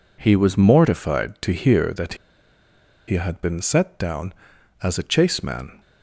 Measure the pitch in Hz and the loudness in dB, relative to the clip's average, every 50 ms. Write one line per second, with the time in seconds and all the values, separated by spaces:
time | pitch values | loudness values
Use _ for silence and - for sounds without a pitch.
0 | _ _ _ - - 110 104 95 98 98 95 101 98 98 127 156 165 151 85 - | _ _ _ -2 2 2 4 4 4 2 4 4 6 6 6 6 4 4 0 -4
1 | - 80 73 62 53 55 - _ - - 87 - - 135 117 82 78 80 82 87 | -4 -4 -4 -4 -4 -6 -10 _ -6 -6 -6 -2 2 2 2 2 2 -2 -4 -8
2 | 87 - - - _ _ _ _ _ _ _ _ _ _ _ _ _ _ _ _ | -8 -10 -10 -16 _ _ _ _ _ _ _ _ _ _ _ _ _ _ _ _
3 | _ - 95 87 87 92 82 - - 87 85 85 85 - - 165 180 180 _ _ | _ -4 -4 -2 -2 -4 -6 -4 -6 -6 -4 -4 -6 -2 0 0 -2 -2 _ _
4 | 95 85 80 71 82 92 - _ - - _ _ _ _ _ _ - 92 87 - | -6 -6 -6 -8 -10 -12 -14 _ -20 -20 _ _ _ _ _ _ -6 -4 -4 -4
5 | - - - 160 170 175 - - - 71 60 60 65 - - - _ _ _ _ | -6 -2 0 0 0 0 -2 -6 -8 -8 -8 -10 -12 -16 -18 -20 _ _ _ _